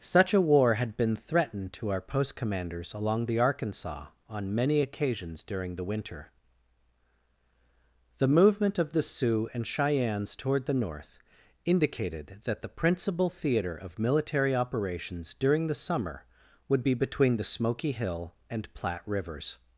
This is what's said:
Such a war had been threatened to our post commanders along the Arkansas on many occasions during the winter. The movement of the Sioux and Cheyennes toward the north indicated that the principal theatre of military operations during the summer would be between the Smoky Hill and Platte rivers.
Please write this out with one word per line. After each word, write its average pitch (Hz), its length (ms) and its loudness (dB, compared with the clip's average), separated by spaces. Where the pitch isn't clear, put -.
Such - 300 4
a 196 80 6
war 143 340 6
had 113 220 -4
been 113 180 2
threatened 104 580 -2
to 110 160 -6
our 95 120 -2
post - 340 -4
commanders 90 600 -4
along 110 320 -2
the 113 100 0
Arkansas 101 720 -2
on 101 280 -4
many 147 260 2
occasions 120 640 -4
during 92 320 -6
the 90 80 -6
winter. 90 480 -6
The 131 100 4
movement 202 500 6
of 151 140 0
the 160 100 2
Sioux 113 500 0
and 117 140 -4
Cheyennes 123 680 0
toward 135 300 -2
the 135 120 0
north 80 400 -6
indicated 101 800 0
that 110 160 -2
the 92 80 -8
principal 175 600 0
theatre 107 460 0
of 90 240 -12
military 135 560 2
operations 92 840 -4
during 151 300 2
the 151 80 0
summer 92 480 -4
would 135 140 2
be 131 100 2
between 127 420 2
the 104 80 -2
Smoky 117 480 -2
Hill 90 420 -4
and 113 240 -6
Platte 87 320 -6
rivers. 85 540 -6